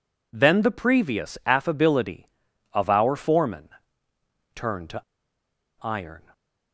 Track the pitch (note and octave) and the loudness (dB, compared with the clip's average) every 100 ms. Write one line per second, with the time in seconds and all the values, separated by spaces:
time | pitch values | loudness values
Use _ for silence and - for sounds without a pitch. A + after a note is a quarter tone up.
0 | _ _ _ A2 C#3 F#3+ A3+ - A#3 B3+ | _ _ _ 2 4 6 2 0 0 2
1 | E3 G#2 D#2 - - C3 E3+ C#3+ D#3+ C#3 | 0 -4 -6 -6 0 0 0 2 2 2
2 | F#2+ - _ _ _ _ _ G#2 F#2 G2+ | -2 -10 _ _ _ _ _ -4 2 2
3 | A#2 C#3 - D#3+ C#3+ E2 D2+ - _ _ | 2 0 0 0 0 -6 -16 -20 _ _
4 | _ _ _ _ _ - A#2 F#2+ E2 A2 | _ _ _ _ _ -8 -8 -6 -10 -14
5 | _ _ _ _ _ _ _ _ A2+ G#2+ | _ _ _ _ _ _ _ _ -8 -8
6 | E2 D#2+ _ _ _ _ _ | -10 -18 _ _ _ _ _